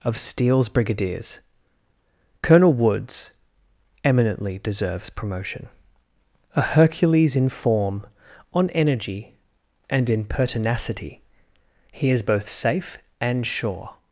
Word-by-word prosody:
Of 115 -2 -2
Steele's 125 +1 +2
brigadiers, 105 -5 -3 1.0
Colonel 170 +1 +7
Woods 115 -5 -1 0.7
eminently 105 -7 +1
deserves 100 -2 -4
promotion. 95 -3 -8 0.9
A - - +3
Hercules 160 -1 +4
in 130 0 +2
form, 100 -5 -2 0.5
on 180 0 +1
energy, 125 - -2 0.6
and 130 -3 +1
in 110 -1 0
pertinacity, 120 -1 -2 0.7
he 135 - -2
is 125 -3 +1
both 105 0 -1
safe - - +1 0.2
and 120 0 -2
sure. 110 -5 -4
115 Hz, 100 wpm, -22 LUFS, 105-130 Hz, 1.0 s, Colonel